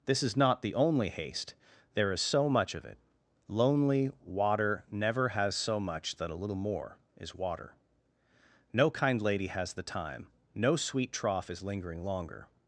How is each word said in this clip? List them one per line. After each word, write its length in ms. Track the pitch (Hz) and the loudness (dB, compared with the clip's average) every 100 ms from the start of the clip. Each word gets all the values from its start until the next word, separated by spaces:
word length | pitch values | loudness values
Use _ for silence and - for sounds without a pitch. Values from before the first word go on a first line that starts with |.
This 180 | - 135 | 2 2
is 120 | 131 | 2
not 280 | 113 135 123 | 4 4 4
the 100 | 107 | 0
only 360 | 117 160 147 98 | 2 4 4 0
haste, 440 | - 73 - - - - - _ | -4 -8 -8 -12 -16 -20 -20 _
there 180 | - 98 | 0 0
is 100 | 90 | 0
so 280 | - 143 147 | 2 2 4
much 240 | 123 92 | 2 2
of 120 | 80 | -4
it 120 | 60 - _ _ _ _ - | -12 -18 _ _ _ _ -6
lonely, 600 | 101 127 143 143 135 135 - | 2 4 6 4 2 0 -4
water 600 | 90 92 104 107 104 101 - | -8 0 2 2 2 0 -4
never 400 | 104 107 120 127 | -2 0 0 0
has 260 | 101 101 | 2 0
so 240 | 92 - 107 | 0 -2 -2
much 360 | 95 80 - | -2 -6 -8
that 160 | - 85 | -6 -6
a 40 | |
little 220 | 82 101 | -4 -4
more 440 | 95 101 90 65 - _ - | -4 -2 -4 -6 -14 _ -14
is 180 | - | -14
water. 400 | 85 92 82 55 - _ _ _ _ _ _ _ _ _ | -6 -4 -4 -10 -18 _ _ _ _ _ _ _ _ _
No 180 | 110 151 | 2 2
kind 320 | - 139 120 | 4 2 2
lady 240 | 104 101 95 | 2 0 -2
has 260 | 98 90 | -2 -4
the 100 | - | -6
time, 440 | - 98 78 65 - _ _ | -6 -6 -6 -10 -14 _ _
no 220 | 101 120 160 | 0 2 2
sweet 340 | - 135 127 | 0 -2 -2
trough 400 | - 110 95 - | 0 0 0 -2
is 120 | 87 | -8
lingering 420 | 95 101 90 82 | -6 -6 -6 -6
longer. 440 | 92 95 82 50 - _ | -4 -4 -4 -10 -18 _